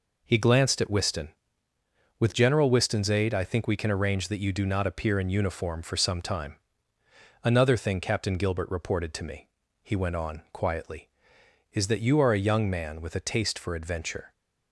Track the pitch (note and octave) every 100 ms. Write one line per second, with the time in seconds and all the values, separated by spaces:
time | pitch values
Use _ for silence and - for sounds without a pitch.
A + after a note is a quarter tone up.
0 | _ _ _ A#2 A#2 B2+ C3+ - - G2+
1 | - - D2+ _ _ _ _ _ _ _
2 | _ _ A2+ - B2 D3+ C#3 B2 - G#2+
3 | G2+ G#2 G#2+ G#2 F#2 A#2 - G#2 A2+ G2
4 | G2+ G2 F2 G2+ G2 F#2+ G2 G2 G2+ -
5 | A2 G2+ F#2 G2 G2 - F2+ D#2+ D#2+ F#2
6 | - F2 - F#2 C#2+ - _ _ _ _
7 | _ - - _ A#2+ A#2+ C3 A#2+ - F#2+
8 | - G#2 - F2+ F#2+ F2+ E2+ F#2 - F2+
9 | E2 - E2 - _ _ _ _ - G2+
10 | F2+ E2+ D#2+ D#2+ _ - F#2 E2 - D#2+
11 | - _ _ _ _ _ _ - G2 G#2
12 | A2+ D3+ C3+ G#2 G2+ A2 G#2 F2+ D#2 D#2+
13 | E2 F#2+ - A#2 G#2 - - E2 E2 E2+
14 | - - - _ _ _ _